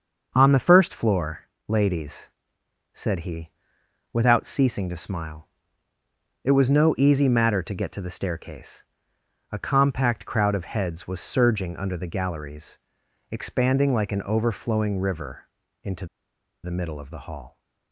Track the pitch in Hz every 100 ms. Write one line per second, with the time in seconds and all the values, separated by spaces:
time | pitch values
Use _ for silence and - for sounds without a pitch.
0 | _ _ _ - 135 135 - 180 180 -
1 | 113 95 78 78 _ _ - 110 104 87
2 | 76 - - _ _ _ _ _ _ -
3 | - 92 85 80 80 _ _ _ _ _
4 | _ 117 120 120 - - 131 - 92 87
5 | - 87 80 78 - _ _ _ _ _
6 | _ _ _ _ 131 139 127 143 160 -
7 | 143 139 139 120 113 104 87 95 92 -
8 | 90 - 95 82 - 71 - - _ _
9 | _ _ _ _ _ 107 - 135 139 127
10 | 131 117 - 117 104 101 - 113 92 82
11 | - 92 - 131 120 107 90 85 98 87
12 | 85 95 92 80 73 73 - - _ _
13 | _ _ _ 117 - - 127 135 143 120
14 | 101 98 - 110 117 107 - 110 107 98
15 | 98 80 69 67 _ _ _ _ 101 92
16 | 87 _ _ _ _ _ 87 87 85 76
17 | 71 76 78 76 62 _ _ _ _